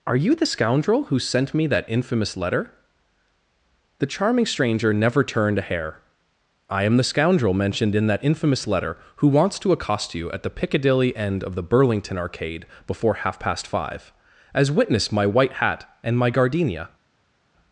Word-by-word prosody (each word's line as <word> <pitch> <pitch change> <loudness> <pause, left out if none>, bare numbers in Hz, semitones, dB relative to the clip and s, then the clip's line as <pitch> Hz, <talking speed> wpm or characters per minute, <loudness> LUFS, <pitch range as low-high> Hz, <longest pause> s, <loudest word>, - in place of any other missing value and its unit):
"Are 115 - +1
you 175 - +3
the 325 -1 +1
scoundrel 210 - +1
who 130 - 0
sent 130 +2 -1
me 155 +1 +1
that - - +1
infamous 115 -2 -2
letter?" - - -2 1.3
The - - -1
charming 230 +4 +1
stranger 115 - +1
never 120 +6 +2
turned 105 -2 0
a - - +1
hair. 85 -4 -6 0.7
"I 100 0 -1
am 110 +4 +4
the 130 - +4
scoundrel 145 - +3
mentioned 100 +2 0
in 105 0 +2
that 105 0 0
infamous 150 -3 +1
letter - - -2 0.2
who 145 - +3
wants 150 +7 +3
to 185 - +3
accost 105 -9 -3
you 85 0 -7
at - - -8
the - - -5
Piccadilly 135 -8 +1
end 100 -3 -4
of 95 - -8
the 95 - -5
Burlington 105 -1 +2
Arcade 85 -2 -7 0.2
before - - -1
half - - -3
past - - -4
five, - - -6 0.4
as 140 +1 +3
witness 190 - +1
my 105 -1 +2
white 130 +6 +2
hat - - -1
and 115 +1 -1
my 125 0 +3
gardenia." 130 - 0
125 Hz, 175 wpm, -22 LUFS, 105-145 Hz, 1.3 s, am